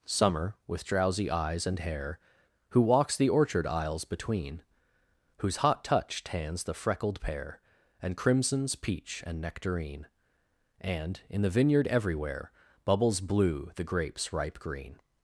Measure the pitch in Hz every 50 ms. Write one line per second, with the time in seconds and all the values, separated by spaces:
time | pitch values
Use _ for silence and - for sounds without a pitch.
0 | _ - - - 110 98 85 78 82 98 110 _ _ - 87 85 - - 101 95
1 | 92 95 92 101 101 64 80 85 78 78 82 87 - 92 92 87 80 85 78 73
2 | 69 73 80 _ _ _ _ _ _ _ _ _ _ _ - 123 117 110 123 139
3 | 147 - - - 139 131 95 151 151 - - 92 80 - 73 82 78 78 78 80
4 | - _ - - - - 113 95 73 69 78 85 _ _ _ _ _ _ _ _
5 | _ _ _ _ _ _ _ - - 98 92 - - 147 - - - - 147 104
6 | - - - - - - - 87 78 76 87 90 - - 80 - - 110 98 -
7 | - 104 98 - - - 76 71 67 73 - - _ _ _ _ _ _ _ _
8 | - 92 90 - - 127 127 131 127 - 135 135 135 135 - - - - 98 -
9 | _ - - - - 87 82 80 80 82 - - - 98 90 87 78 73 71 78
10 | 80 - _ _ _ _ _ _ _ _ _ _ _ _ _ _ - 95 90 80
11 | 78 85 95 - - _ - 101 101 95 90 120 135 147 147 143 139 120 120 123
12 | 104 95 80 76 76 71 69 71 71 - _ _ _ _ _ _ _ - 98 98
13 | 120 117 104 90 95 85 101 104 98 90 78 71 - 85 - - 87 - 90 90
14 | 80 - - - - - - 80 73 76 - - - 82 71 69 69 64 80 -
15 | _ _ _ _